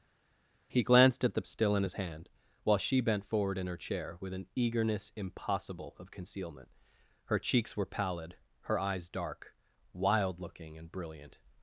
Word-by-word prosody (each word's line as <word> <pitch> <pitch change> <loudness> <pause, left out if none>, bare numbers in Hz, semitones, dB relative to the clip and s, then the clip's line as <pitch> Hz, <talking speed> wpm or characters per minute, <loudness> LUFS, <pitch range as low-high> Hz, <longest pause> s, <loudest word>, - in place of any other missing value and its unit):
He 125 - +4
glanced 125 +1 +8
at 125 - +2
the - - 0
still 105 -2 +1
in 100 - +2
his 95 -2 -2
hand, 85 -4 -6 0.3
while 105 -1 +5
she 130 +8 +2
bent 110 -4 +1
forward 100 -2 0
in 95 -1 -3
her 90 - -4
chair 85 0 -5
with 95 -1 -6
an 95 0 -6
eagerness 115 -4 0
impossible 95 -3 -5
of - - -14
concealment. 85 -6 -9 0.6
Her - - +2
cheeks 120 -2 +1
were 100 - 0
pallid, 90 -4 -4 0.2
her - - 0
eyes 95 -2 -2
dark, - - -7 0.4
wild 95 -1 +2
looking 80 -3 -11
and 80 +1 -13
brilliant. 80 -5 -10
95 Hz, 165 wpm, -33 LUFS, 85-105 Hz, 0.6 s, glanced